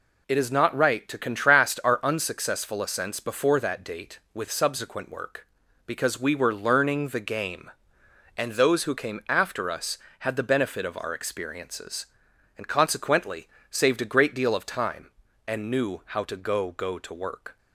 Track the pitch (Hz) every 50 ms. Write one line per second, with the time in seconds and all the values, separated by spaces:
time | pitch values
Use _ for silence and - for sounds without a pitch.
0 | _ _ _ _ _ - 135 143 135 117 131 139 151 - - 131 156 147 120 104
1 | - - - 110 - 131 120 - - 143 143 139 127 - - - - 123 123 -
2 | - 135 156 160 - - 117 - - - 101 - - - 110 101 98 - - -
3 | 92 98 101 - _ 117 - - - 139 147 139 113 95 90 92 90 - 85 85
4 | 92 _ - - _ _ _ 107 110 - - - 156 143 139 - 117 - - 104
5 | 95 - 87 87 87 - _ - - _ _ _ _ _ _ _ _ - 113 -
6 | 135 127 113 117 123 139 151 139 131 117 107 101 101 117 123 135 139 143 143 143
7 | 147 135 - 120 104 98 110 110 104 92 87 80 80 - - _ _ _ _ _
8 | _ _ _ _ _ _ _ - 117 120 107 110 127 156 170 160 - 156 135 -
9 | - 113 104 107 - - 135 165 190 180 - - 95 87 82 82 - - - -
10 | - - _ _ - 131 127 135 135 110 135 139 135 - - 107 92 87 85 -
11 | - 82 85 - - - - - 85 78 78 87 82 _ - - - - - -
12 | - _ _ _ _ _ _ _ _ _ _ - 98 - - 139 156 151 - 131
13 | - - 143 165 - 104 90 82 - _ _ - _ _ - - 139 135 127 -
14 | 123 107 - 131 143 147 120 127 127 120 110 95 - - - 123 120 98 80 78
15 | - - _ - _ _ _ _ _ - 110 110 107 110 123 131 123 101 90 85
16 | _ - - 107 101 - 104 95 92 110 104 104 95 90 87 - 95 95 92 85
17 | - - 85 85 92 90 - _ _ - - _ _ _